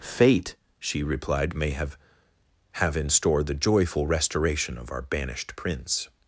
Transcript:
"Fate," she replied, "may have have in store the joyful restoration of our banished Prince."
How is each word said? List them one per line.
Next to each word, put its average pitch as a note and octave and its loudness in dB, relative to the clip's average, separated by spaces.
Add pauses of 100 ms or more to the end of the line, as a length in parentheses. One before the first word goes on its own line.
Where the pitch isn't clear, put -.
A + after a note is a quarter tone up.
"Fate," A#2+ 4 (240)
she - -4
replied, D2 -2
"may D2+ -2
have C#2+ -4 (760)
have E2 0
in D2 -2
store D2+ 4
the D2 -2
joyful E2 2
restoration D#2 0
of A#1+ -12
our C2 -6
banished C2 -6
Prince." - -4 (200)